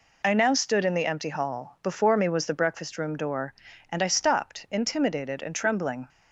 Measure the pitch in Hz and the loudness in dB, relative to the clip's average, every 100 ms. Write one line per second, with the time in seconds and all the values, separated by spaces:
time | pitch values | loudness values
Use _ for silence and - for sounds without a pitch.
0 | _ _ 202 208 240 269 - 214 185 175 | _ _ 2 4 4 4 2 2 2 0
1 | 160 156 160 151 139 123 135 - 190 - | 0 -2 -4 -4 -4 -4 -10 -6 -6 2
2 | 214 220 180 165 156 151 165 - 160 - | 4 4 2 0 -2 0 -2 -2 -12 -6
3 | 156 151 151 139 135 _ - - _ 170 | -6 -4 -4 -4 -6 _ -20 -20 _ -2
4 | 185 - 311 262 - - - 202 233 311 | 0 2 2 2 -2 -14 -6 -4 -2 0
5 | 262 151 135 135 - 160 220 214 156 123 | 0 0 -6 -8 -8 -2 0 0 -2 -4
6 | 127 _ _ | -10 _ _